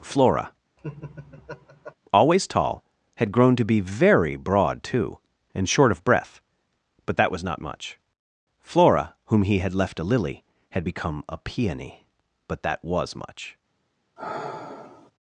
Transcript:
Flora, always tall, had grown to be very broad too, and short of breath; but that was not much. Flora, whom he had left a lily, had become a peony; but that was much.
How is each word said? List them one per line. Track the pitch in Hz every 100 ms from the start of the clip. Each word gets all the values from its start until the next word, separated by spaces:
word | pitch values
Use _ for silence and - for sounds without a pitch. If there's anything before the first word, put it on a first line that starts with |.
Flora, | - 139 123 67 53 _ _ _ 151 - 143 - - - - 156 _ _ - _ _
always | 101 135 185 -
tall, | - 67 - _ _ _ -
had | 110
grown | 110 127 123
to | 110
be | 110
very | 92 101 185 160 80 69
broad | 69 98 80 64
too, | - 127 82 - _ _ _
and | 92 95
short | - 131
of | -
breath; | - 110 - - _ _ _ _ _ _ -
but | 95
that | 107
was | 85
not | 90 76
much. | 73 - - - _ _ _ _ _ _
Flora, | - 165 165 80 78 _ _
whom | 110
he | 95 98
had | 95
left | 92 92 -
a |
lily, | 95 123 78 62 _ _ _
had | 95
become | 87 - 87 76 -
a | 80
peony; | - - 107 65 65 - _ _ _ _ -
but | -
that | 80 76
was | 80 87 67
much. | - - - - _ _ _ _ _ _ - - - - - - - - - _ _